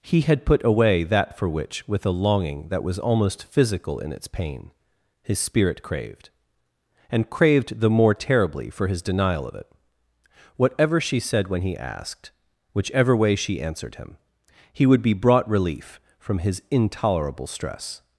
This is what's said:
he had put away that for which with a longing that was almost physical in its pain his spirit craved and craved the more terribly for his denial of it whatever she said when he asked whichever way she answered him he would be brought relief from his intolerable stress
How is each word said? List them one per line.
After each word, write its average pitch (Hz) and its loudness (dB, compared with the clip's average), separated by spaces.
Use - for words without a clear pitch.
he 165 0
had 147 0
put 147 2
away 107 4
that 95 0
for 98 -2
which 78 -6
with 101 -4
a 101 2
longing 90 0
that 92 -4
was 90 -4
almost 107 0
physical 101 0
in 76 -8
its - -12
pain 69 -8
his 104 -4
spirit - 0
craved - -10
and 113 -2
craved 143 2
the 110 4
more 113 4
terribly 87 -2
for 98 -4
his 92 -4
denial 92 -2
of - -12
it - -16
whatever 151 2
she 127 -2
said 101 -2
when 90 -2
he 95 -4
asked - -12
whichever 123 2
way 107 4
she 90 -6
answered 80 -8
him - -16
he 139 2
would 131 6
be 110 2
brought 120 2
relief 92 -2
from 95 -4
his 90 -4
intolerable 92 -2
stress - -12